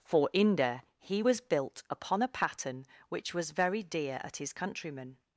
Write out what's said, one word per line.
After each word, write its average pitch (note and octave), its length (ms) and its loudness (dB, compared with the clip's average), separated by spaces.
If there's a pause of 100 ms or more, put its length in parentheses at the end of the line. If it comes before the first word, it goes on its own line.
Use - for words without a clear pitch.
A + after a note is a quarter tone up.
For D3 300 4
inde D3+ 480 4 (180)
he G3+ 240 -2
was B3 200 4
built - 480 -2
upon G3 340 0
a B3+ 60 0
pattern C3+ 560 -4 (240)
which - 240 -6
was E3 180 -2
very F#3 320 0
dear D3 380 -4
at - 160 -10
his C#3+ 160 -6
countrymen. C3+ 640 -8 (180)